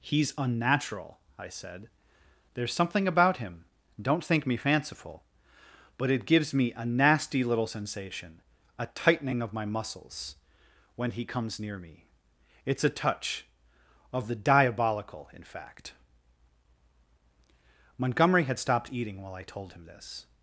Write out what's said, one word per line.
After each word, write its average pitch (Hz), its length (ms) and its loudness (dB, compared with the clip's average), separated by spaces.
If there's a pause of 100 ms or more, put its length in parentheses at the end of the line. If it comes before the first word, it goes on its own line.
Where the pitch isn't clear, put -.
"He's 147 340 0
unnatural," 117 840 0 (180)
I 92 120 -12
said. 95 400 -14 (640)
"There's 120 180 -2
something 180 340 0
about 180 300 4
him, 87 280 -10 (360)
don't 147 240 0
think 160 220 2
me 123 100 0
fanciful, 143 680 -2 (760)
but 127 100 0
it 131 160 2
gives 156 300 4
me 123 180 2
a 117 100 -8
nasty 135 600 4
little 117 240 2
sensation, 98 760 -10 (380)
a 117 80 -4
tightening 131 560 2
of 101 100 -6
my 107 120 -4
muscles, - 720 -8 (580)
when 120 160 -2
he 110 140 -6
comes 113 340 -4
near 104 180 -8
me. 85 300 -18 (580)
It's 135 200 -2
a 147 40 4
touch, - 560 -4 (680)
of 123 160 -4
the 117 80 -4
diabolical, 110 960 2
in 87 100 -18
fact." - 520 -16 (2000)
Montgomery 165 480 4
had 127 140 -2
stopped 120 340 0
eating 107 280 -6
while 95 140 -12
I 92 80 -10
told 95 300 -12
him 85 120 -20
this. - 420 -18 (160)